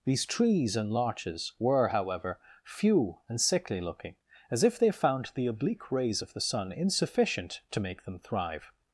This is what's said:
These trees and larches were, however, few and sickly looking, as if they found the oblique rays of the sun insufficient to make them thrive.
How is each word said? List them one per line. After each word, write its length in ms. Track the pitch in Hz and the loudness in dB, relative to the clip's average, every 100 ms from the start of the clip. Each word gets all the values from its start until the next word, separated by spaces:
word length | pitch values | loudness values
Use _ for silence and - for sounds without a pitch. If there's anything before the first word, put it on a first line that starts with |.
These 220 | - 139 | 0 -2
trees 500 | - - 233 196 120 | -2 2 4 4 2
and 160 | 107 104 | 0 0
larches 600 | 113 123 - - 82 - _ | 0 0 -2 -8 -8 -10 _
were, 300 | 117 135 113 | 2 4 4
however, 500 | 107 95 92 90 - - - | 2 0 -4 -4 -6 -12 -20
few 560 | - - 208 196 101 80 - | -18 2 4 6 2 -4 -8
and 100 | 117 | -2
sickly 400 | - 180 - 95 | 0 0 -2 -4
looking, 360 | 87 - 82 - _ - _ | -4 -6 -12 -14 _ -20 _
as 140 | 117 | 2
if 160 | 233 - | 2 4
they 100 | 226 | 0
found 420 | - 147 131 123 | 4 0 0 -6
the 120 | - 123 | -2 -2
oblique 440 | 110 185 - - | 0 -2 -4 -4
rays 320 | 131 123 101 | -2 0 -2
of 100 | 110 | -6
the 80 | 127 | -6
sun 320 | - 120 95 | -4 -4 -6
insufficient 880 | - 190 - 165 - 233 - 90 - _ | -2 -2 0 -2 0 0 -2 -8 -14 _
to 100 | - | -4
make 260 | 95 87 - | -4 -6 -12
them 120 | 90 | -14
thrive. 540 | - 104 87 78 - _ _ | -6 -4 -4 -6 -12 _ _